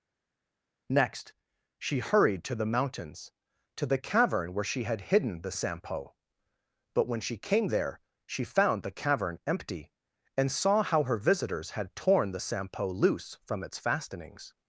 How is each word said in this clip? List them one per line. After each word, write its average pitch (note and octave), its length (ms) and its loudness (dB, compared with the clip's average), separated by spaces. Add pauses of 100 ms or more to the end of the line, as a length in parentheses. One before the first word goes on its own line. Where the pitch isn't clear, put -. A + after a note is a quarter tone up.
(880)
Next - 440 0 (460)
she C#3+ 200 -2
hurried A#2+ 460 4
to C3 100 -4
the A2 180 0
mountains, A#2+ 600 -4 (420)
to - 100 -2
the C3 140 2
cavern A#2+ 540 2
where G2+ 100 0
she A2+ 220 -2
had G#2 260 -4
hidden B2+ 300 2
the F#2 100 -6
Sampo, E2+ 640 -6 (800)
but A#2 140 4
when A#2 100 -2
she A2 180 -6
came G#3+ 300 2
there F#2+ 320 0 (260)
she - 200 -6
found C3 400 2
the G2 100 -6
cavern G#2 500 0
empty, G#2+ 460 -4 (460)
and C3+ 120 4
saw G3+ 340 2
how D#3 200 2
her A#2+ 160 0
visitors G#2 520 0
had G2 260 -6
torn C#3+ 340 4
the F2+ 100 -4
Sampo G2 480 -4
loose G2 600 0
from G2 160 -4
its - 160 -10
fastenings. A2 760 -6 (160)